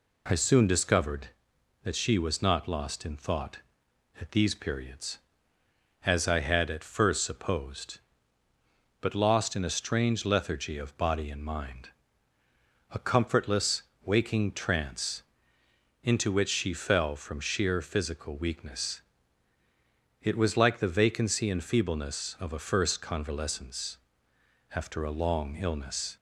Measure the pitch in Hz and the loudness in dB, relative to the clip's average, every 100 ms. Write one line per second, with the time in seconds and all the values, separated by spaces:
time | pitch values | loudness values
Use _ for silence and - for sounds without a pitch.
0 | _ _ - 90 - 135 104 90 - 113 | _ _ -2 0 6 6 6 4 4 4
1 | 73 73 - _ _ _ _ _ - - | 4 -6 -10 _ _ _ _ _ -8 -4
2 | - 104 80 - 98 82 82 78 71 - | 2 2 2 0 2 2 0 -4 -4 -8
3 | 85 76 - 80 71 - _ _ _ _ | -8 -8 -4 -4 -4 -12 _ _ _ _
4 | _ - 82 107 104 - - 67 65 65 | _ -14 -2 2 2 0 -6 -6 -10 -12
5 | - - _ _ _ _ _ _ _ _ | -12 -12 _ _ _ _ _ _ _ _
6 | - 87 92 85 73 87 80 78 - - | 2 2 4 0 2 2 2 -4 -10 2
7 | 104 85 - - - 87 69 69 - - | 2 2 -4 -6 -2 -2 -4 -12 -14 -16
8 | _ _ _ _ _ _ _ _ _ _ | _ _ _ _ _ _ _ _ _ _
9 | 95 101 104 113 - 101 87 - - 117 | -4 2 4 4 2 -2 -2 -4 0 2
10 | 117 113 101 101 - 73 - 73 71 - | 2 2 2 2 2 -6 -6 -8 -10 -2
11 | 85 80 76 71 76 78 69 64 - _ | 0 0 -2 -6 -6 -6 -6 -12 -18 _
12 | _ _ _ _ _ _ _ _ _ - | _ _ _ _ _ _ _ _ _ -8
13 | - 123 113 123 - 101 - - _ _ | 2 2 4 2 2 0 0 -4 _ _
14 | - 110 - 110 101 - - 85 71 62 | 2 2 2 0 0 -2 0 0 -2 -6
15 | - - _ _ _ _ _ _ _ _ | -8 -8 _ _ _ _ _ _ _ _
16 | 123 120 107 98 98 - 98 82 - 95 | 0 2 2 2 0 -2 -2 -4 2 2
17 | 78 73 - 76 - - 95 90 80 104 | 2 -4 -8 -8 -4 -2 0 0 0 -2
18 | 82 80 - 73 85 82 76 67 - - | -2 -8 -10 -4 -4 -6 -12 -8 -8 -8
19 | _ _ _ _ _ _ _ _ _ _ | _ _ _ _ _ _ _ _ _ _
20 | _ _ 110 107 110 117 117 117 98 90 | _ _ -2 2 2 6 4 4 0 4
21 | 113 - 110 - 107 90 - 120 90 80 | 4 4 -2 0 0 -2 2 0 2 -2
22 | 73 - - - 85 78 - 101 82 - | -4 -6 -10 -8 -8 -6 0 2 2 -2
23 | - 82 73 73 76 - 64 - - - | -4 -6 -4 -4 -4 -6 -10 -10 -10 -12
24 | _ _ _ _ _ _ _ 92 - 82 | _ _ _ _ _ _ _ -8 -6 -6
25 | 76 76 85 82 71 76 95 76 69 - | -4 0 0 0 -2 -4 -2 -2 -6 -8
26 | - - | -8 -10